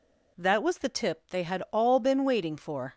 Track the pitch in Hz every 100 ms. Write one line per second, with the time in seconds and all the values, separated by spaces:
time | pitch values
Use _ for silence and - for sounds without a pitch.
0 | _ _ _ - 180 208 294 - 254 -
1 | 202 - _ 185 165 185 - 220 240 254
2 | 247 269 269 240 165 151 - 143 127